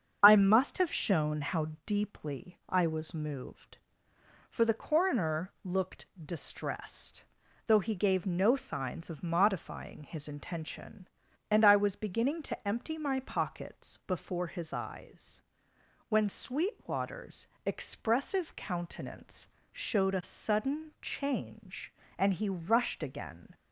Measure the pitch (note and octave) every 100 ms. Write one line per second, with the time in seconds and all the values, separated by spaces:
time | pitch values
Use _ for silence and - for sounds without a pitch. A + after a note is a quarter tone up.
0 | _ _ G3+ G#3+ G3 A3 C#4 - F4+ -
1 | - E3+ D3+ D3+ D3 F3 D#3 D#3 - G3+
2 | G#3 - D3+ C#3+ - - - F#3 E3+ D#3
3 | D#3 D#3+ D3+ C#3 B2+ - - - _ _
4 | _ _ _ - _ - A3+ A3 - D4+
5 | F#4+ B3+ D#3+ D#3 F#3 _ F#3 F#3 F3+ -
6 | - - D3+ E3+ - - D3 C3 - -
7 | - - - _ _ _ - G#3+ F#3+ F#3+
8 | G3+ F#3+ F3+ F3 G3+ C4+ - D3 B2+ C3+
9 | - D3+ E3+ E3 G#3 F#3 - D3 C3 -
10 | D3 D3+ D3+ D3 - E3 D#3+ - - -
11 | F#3 _ _ _ _ G#3+ G#3+ G#3 G3+ -
12 | G#3 G#3 B3 E4 - - G3+ A#3 - D#4+
13 | D4 C4+ B3+ - D3 - - - - -
14 | - F3 - F3 E3+ - D#3+ B2 A2+ -
15 | - - - - _ _ _ _ _ _
16 | _ G#3+ G#3 - - C4 F#4 - - C#3
17 | B2+ - - - - _ - - - -
18 | - A#3+ - F#4+ E4 - - F3 F3 -
19 | B2+ - - - - _ _ - - G#3
20 | F#3+ F#3 - - - G#3+ C4+ D4+ D#4 _
21 | - - C#4+ A#3 A2+ - - - - _
22 | - - G3+ E3+ G3+ F3+ E3 A#3 A#3 -
23 | C3+ B2 D#2+ E2 - - _